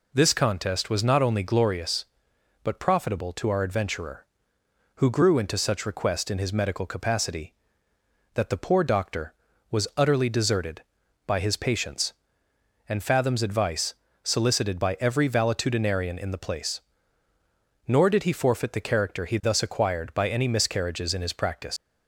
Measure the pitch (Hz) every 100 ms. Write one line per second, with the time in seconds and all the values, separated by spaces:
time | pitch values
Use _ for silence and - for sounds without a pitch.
0 | _ 127 160 - 123 95 95 92 - 107
1 | 117 139 127 107 92 120 113 90 80 -
2 | - _ _ _ _ _ - - - 185
3 | - 95 90 - 110 98 95 104 104 -
4 | 80 67 _ _ _ _ _ _ _ -
5 | 135 127 185 147 98 104 - 104 107 -
6 | 104 85 - 95 95 104 98 - 92 95
7 | 113 113 - 85 76 _ _ _ _ _
8 | _ _ _ - 107 101 - 185 147 104
9 | - 85 78 _ _ _ _ 113 101 -
10 | 143 139 127 117 104 101 82 78 _ _
11 | _ _ - 98 104 - - 117 - -
12 | - _ _ _ _ _ _ _ - 107
13 | - 131 131 120 110 107 95 82 - -
14 | _ _ - - 117 - 104 90 95 95
15 | 123 127 143 120 113 113 135 117 107 95
16 | 90 90 98 95 - 82 - - _ _
17 | _ _ _ _ _ _ _ _ - 127
18 | 190 202 185 - 135 117 123 110 - 113
19 | 101 - 87 110 113 107 113 - 101 87
20 | 82 - 98 117 127 113 - 101 87 87
21 | 85 92 87 - 92 - - - _ _